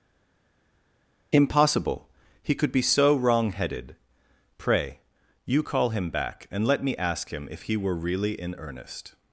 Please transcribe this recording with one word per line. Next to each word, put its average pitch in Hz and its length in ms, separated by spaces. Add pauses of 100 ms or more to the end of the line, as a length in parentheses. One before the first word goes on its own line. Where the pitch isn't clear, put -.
(1300)
"Impossible! 143 720 (360)
he 147 100
could 139 180
be 131 100
so 143 340
wrong 117 360
headed. 71 440 (600)
Pray, 78 440 (460)
you 143 180
call 131 260
him 92 220
back, 67 400
and 101 120
let 127 200
me 135 120
ask 87 380
him 73 160
if - 140
he 110 120
were 98 200
really 92 440
in 87 140
earnest?" - 640 (160)